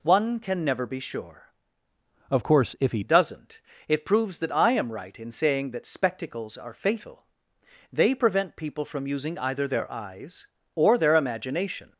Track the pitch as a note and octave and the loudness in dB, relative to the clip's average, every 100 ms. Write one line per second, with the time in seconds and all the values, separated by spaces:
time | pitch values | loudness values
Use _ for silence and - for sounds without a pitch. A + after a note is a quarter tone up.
0 | D3+ F#3+ A3+ A#3 F#3 F#3 D#3 B2 A#2 C3 | 6 4 4 -4 -4 0 0 0 -2 -6
1 | - B2 E2+ - - _ _ _ _ _ | -6 -8 -10 -18 -20 _ _ _ _ _
2 | _ _ _ C3 - D3+ A#2+ - C3 A2 | _ _ _ -2 4 4 4 0 -2 0
3 | A2 E3+ E3 G2 _ - _ - - D#3 | 4 4 4 -6 _ -20 _ -20 -2 -2
4 | - G#3+ G#3+ E3+ E3 D3 G3 B3+ B2 A2 | 2 0 0 -4 -4 2 2 2 -2 -6
5 | F#2 - A#2 - D#3 C#3 C#3 A#2 - - | -10 -12 -6 0 0 0 -4 -6 -6 -2
6 | F#3 - D#3+ A#2 A2 - A#2+ - F#3+ A3+ | -2 -2 -10 -8 -8 -10 -12 -4 -2 -2
7 | - - _ _ _ _ _ - _ B2+ | -10 -18 _ _ _ _ _ -20 _ 2
8 | G3+ C4 A#3 F#3 F#3+ - D#3 C#3+ D3 C#3+ | 2 4 2 2 -4 -8 -8 -6 -6 -6
9 | C#3 C#3 D3 E3 C3 C3+ C#3 B2+ - A#2+ | -4 -4 -4 -4 -4 -2 -2 -2 -4 -8
10 | G2+ F#2+ D3 - - _ _ - E3 A#3 | -10 -12 -12 -12 -14 _ _ 2 4 4
11 | D3+ D#3+ C3+ A2+ B2+ D3 F#3+ - F2+ | 4 4 2 -6 -4 -4 -4 -8 -14